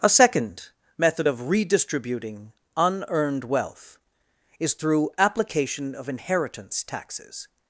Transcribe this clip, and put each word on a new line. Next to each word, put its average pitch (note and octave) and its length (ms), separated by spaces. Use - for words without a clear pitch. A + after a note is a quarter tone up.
A G#3 60
second C#3+ 600
method D#3+ 320
of B2 220
redistributing B2 1040
unearned D#3+ 720
wealth A#2 520
is D#3+ 140
through D#3 440
application D3+ 800
of B2 140
inheritance C3 760
taxes. - 640